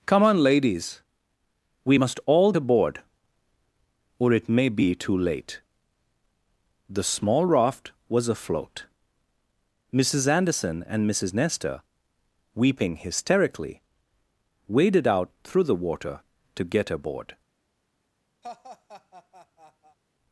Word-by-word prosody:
"Come 200 +1 +5
on, 210 -7 +5
ladies. 130 -10 +1 0.8
We 135 +1 +6
must 130 -2 +1
all 180 +9 +6
aboard, 125 -7 +1 1.2
or 120 -1 +3
it 110 - -1
may 125 +3 +3
be 90 -5 +1
too 95 0 -3
late!" 90 -1 -4 1.3
The - - -4
small - - +1
raft - - +1 0.2
was 120 +1 0
afloat. 115 - -6 1.0
Missus 135 +2 +1
Anderson 145 - 0
and 110 -1 -2
Missus 100 -3 -2
Nestor, 65 - -2 0.7
weeping 115 -9 0
hysterically, - - -1 0.9
waded 180 - +3
out 90 0 0
through 185 - +1
the 90 - -1
water 90 - -7 0.3
to - - -4
get - - -2
aboard. - - -8
125 Hz, 95 wpm, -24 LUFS, 100-145 Hz, 1.3 s, We